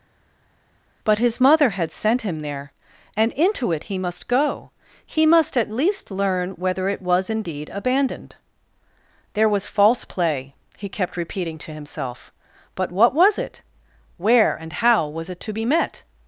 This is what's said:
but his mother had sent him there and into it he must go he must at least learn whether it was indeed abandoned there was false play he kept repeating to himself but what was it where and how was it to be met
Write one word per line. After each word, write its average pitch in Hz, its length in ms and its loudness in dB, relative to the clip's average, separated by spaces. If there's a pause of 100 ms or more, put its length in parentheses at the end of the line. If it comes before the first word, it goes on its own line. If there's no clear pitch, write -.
(1040)
but 214 140 4
his 233 220 0
mother 269 300 6
had 180 200 -2
sent 240 320 0
him 160 200 -4
there 143 300 -8 (440)
and 220 160 0
into 294 400 0
it 151 180 -4
he 190 80 -2
must 180 300 -6
go 233 420 0 (340)
he 311 220 0
must 320 320 4
at 131 100 0
least 269 440 -2
learn 190 400 -2
whether 185 360 -2
it 196 140 -4
was 180 260 2
indeed 165 420 -4
abandoned 220 680 -2 (960)
there 220 140 2
was 202 180 0
false 214 380 4
play 143 500 -2 (220)
he 196 140 -8
kept - 260 -4
repeating 165 400 -4
to 156 160 -10
himself 147 580 -8 (440)
but 185 180 -2
what 208 220 4
was 370 240 4
it - 240 -8 (560)
where 196 360 2
and 160 200 -8
how 220 340 0
was 160 220 -6
it 180 100 -8
to - 140 -6
be 220 120 -4
met - 380 -2 (240)